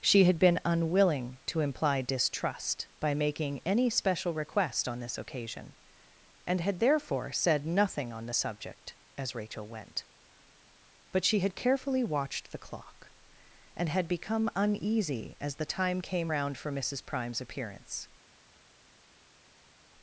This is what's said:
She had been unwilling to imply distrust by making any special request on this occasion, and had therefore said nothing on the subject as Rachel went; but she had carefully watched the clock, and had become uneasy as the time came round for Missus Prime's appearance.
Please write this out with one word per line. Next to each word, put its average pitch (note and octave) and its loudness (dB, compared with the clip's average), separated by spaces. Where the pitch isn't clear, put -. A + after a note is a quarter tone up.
She G3+ 8
had F3 6
been F3 8
unwilling E3 2
to - -2
imply C#3+ 2
distrust - -2
by D3 2
making D3 0
any A#3 4
special F3+ 0
request D#3 0
on B2 -4
this A#2+ -6
occasion, - -8
and F3+ 0
had F3 0
therefore F#3+ 2
said D3+ 2
nothing E3+ 0
on A2+ -8
the A#2 -4
subject - -6
as C3 -6
Rachel G#2+ -8
went; A2 -8
but F#3 0
she G#3 2
had F#3+ 0
carefully C4 0
watched D3 -2
the - -10
clock, - -14
and D#3 0
had E3+ 0
become A3 0
uneasy G3+ 0
as C#3 -4
the D#3 -2
time F#3 0
came E3+ -2
round C#3+ -2
for D3+ -6
Missus C#3 -4
Prime's A#2+ -6
appearance. - -10